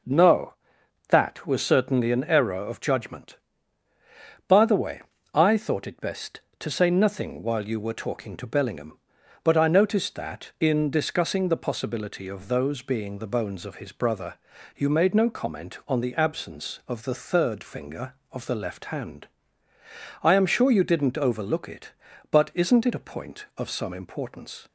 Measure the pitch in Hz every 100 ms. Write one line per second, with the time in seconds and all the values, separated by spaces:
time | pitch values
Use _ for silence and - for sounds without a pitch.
0 | - 147 180 131 - _ _ _ _ _
1 | _ 165 107 - 170 131 - 143 127 127
2 | 117 120 151 160 113 92 104 117 - 131
3 | - - - - _ _ _ _ _ _
4 | _ - - - _ 196 220 190 95 71
5 | - _ _ 147 185 220 - 101 101 -
6 | 98 85 - - _ _ 160 - 175 180
7 | 208 - 85 73 104 113 104 110 107 113
8 | - - 107 90 113 143 127 80 73 -
9 | _ _ _ - - 160 160 175 208 202
10 | - - 151 - - _ 156 151 151 156
11 | 156 - 165 190 185 160 - 131 117 110
12 | 104 - 95 95 98 123 135 143 - 120
13 | 101 101 101 120 104 95 98 - 98 -
14 | 120 107 85 - _ - - - 143 151
15 | 185 208 233 - - 76 90 - - 127
16 | 123 139 156 - - 143 - - - 117
17 | 131 120 - 180 139 104 - - 71 82
18 | 127 _ _ 127 - 117 90 - - 151
19 | 101 71 - _ _ _ _ _ - -
20 | - - 156 196 185 - 262 214 180 165
21 | 139 147 135 110 101 170 - - - _
22 | - - _ 151 151 - 175 240 - 139
23 | - - 73 - - - 117 - 95 92
24 | 92 - 123 - - - -